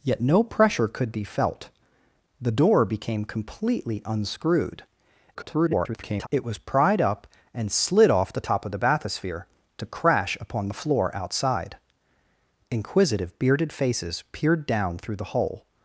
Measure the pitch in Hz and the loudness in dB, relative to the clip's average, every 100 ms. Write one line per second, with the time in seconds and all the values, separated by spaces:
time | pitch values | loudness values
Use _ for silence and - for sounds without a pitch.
0 | 135 - 123 180 233 - 214 - 110 - | -2 0 4 4 4 2 2 4 -2 0
1 | 120 110 101 - 107 - - _ _ _ | -4 -4 -6 -2 -2 -4 -18 _ _ _
2 | _ _ _ _ 123 110 175 190 104 107 | _ _ _ _ -2 2 4 4 2 0
3 | - 110 104 113 107 - 220 247 120 107 | -2 -4 -4 -6 -6 -4 -2 -2 -2 -6
4 | - 110 101 - 160 170 95 - - _ | -2 -2 -4 -4 0 2 0 -8 -20 _
5 | _ _ _ - - 151 165 98 85 113 | _ _ _ -18 -4 0 2 2 0 -6
6 | - 104 - 139 120 107 - 135 160 208 | -6 -6 -2 -4 -2 -8 -2 2 4 4
7 | 113 104 - _ _ 120 107 - - 196 | 0 0 -10 _ _ -6 -4 -2 2 6
8 | 208 98 95 - - 101 104 98 117 151 | 6 6 2 -4 -2 -2 -2 0 0 0
9 | 123 - 95 85 - _ _ - - - | -2 -6 -6 -8 -10 _ _ -12 -10 2
10 | 170 127 92 - - 117 101 - 151 135 | 2 4 0 -6 -6 -4 -4 -4 0 2
11 | 92 101 90 - 135 107 85 - _ _ | 2 -2 -6 -2 0 -2 -4 -14 _ _
12 | _ _ _ _ _ _ _ 117 101 190 | _ _ _ _ _ _ _ -4 0 2
13 | 180 107 - _ 131 143 160 - 131 120 | 2 2 -4 _ 2 2 0 0 -2 0
14 | 85 - - - 151 165 147 113 95 90 | -6 -10 -12 -2 0 0 0 0 0 -4
15 | - 101 101 127 95 - _ _ | -8 -8 -4 -2 -2 -4 _ _